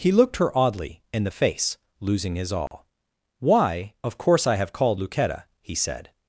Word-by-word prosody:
He 180 - +4
looked 245 +5 +5
her 175 -7 +1
oddly 95 -11 0
in 110 -2 -1
the - - -1
face, 95 - 0 0.2
losing 95 -3 -2
his 90 0 -4
all. - - -6 0.5
"Why, 90 +5 +2
of 120 - -6
course 170 -2 +4
I 120 -4 +3
have 100 0 -3
called, 115 -8 0
Lucetta," 95 0 -2 0.2
he - - -10
said. - - -2
105 Hz, 180 wpm, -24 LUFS, 95-130 Hz, 0.5 s, looked